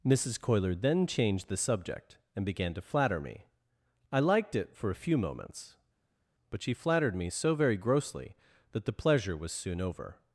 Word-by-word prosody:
Missus 130 -3 +3
Coiler 95 -7 +1
then 160 - +3
changed 105 - 0
the 95 - -4
subject 105 -4 -2 0.2
and 100 - -3
began 95 -3 -2
to 100 - -9
flatter 135 - +1
me. 70 -3 -12 0.7
I 135 - +3
liked 205 +8 +3
it - - -3
for 105 - -3
a 95 - -7
few 165 - +3
moments, 85 - -5 0.7
but - - -7
she 125 - -1
flattered 145 - +2
me 90 -1 -3
so 160 - +1
very 140 -8 +4
grossly 115 - -1 0.3
that 110 -2 -6
the - - -1
pleasure 115 - +2
was 80 +2 -8
soon 90 +1 -4
over. 90 -4 -7
110 Hz, 180 wpm, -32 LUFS, 90-140 Hz, 0.7 s, very